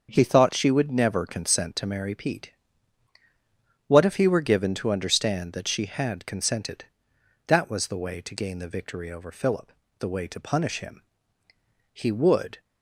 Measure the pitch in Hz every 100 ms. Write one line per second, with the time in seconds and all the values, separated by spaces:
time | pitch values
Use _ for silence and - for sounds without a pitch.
0 | - - 127 135 131 - 143 135 147 123
1 | 113 95 85 92 85 - 85 - 98 98
2 | 98 101 143 165 - _ _ _ _ _
3 | _ _ _ _ _ _ _ _ _ 143
4 | 185 - 190 175 135 104 98 95 117 98
5 | 92 - 113 95 87 92 95 - 101 -
6 | 135 92 - 98 - 117 104 120 - _
7 | _ _ _ _ - 165 - 101 - 95
8 | 90 87 - 98 98 90 87 92 - 87
9 | 85 85 85 - 135 110 - _ _ _
10 | 95 92 87 - - 151 170 - - -
11 | _ _ _ _ _ _ _ _ _ -
12 | 120 107 165 143 - - _ _